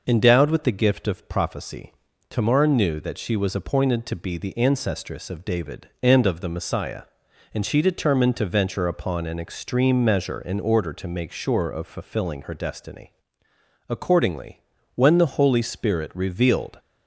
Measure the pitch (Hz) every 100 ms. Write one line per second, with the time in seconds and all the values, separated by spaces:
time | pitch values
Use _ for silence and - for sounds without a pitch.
0 | - 120 117 123 147 160 - 98 107 -
1 | - 92 _ - 87 73 - 58 50 _
2 | _ _ _ - 107 131 151 131 95 78
3 | 82 76 - 107 98 95 - 139 135 117
4 | - 92 92 87 98 - 127 139 - 76
5 | - 71 - 85 92 87 76 62 - _
6 | 123 131 101 85 87 85 - 113 76 52
7 | - _ _ _ _ 107 104 143 175 180
8 | 156 135 123 120 98 101 95 - 87 82
9 | 98 87 82 85 85 - - 123 131 127
10 | 117 98 - 60 - 101 110 110 87 -
11 | 87 87 82 - - 113 85 71 85 -
12 | - 113 90 73 - 78 80 - - -
13 | - _ _ _ _ _ _ _ _ 120
14 | - 180 110 73 55 - _ _ _ -
15 | 135 175 156 - 143 120 113 - 113 85
16 | 78 90 95 90 127 87 55 - _ _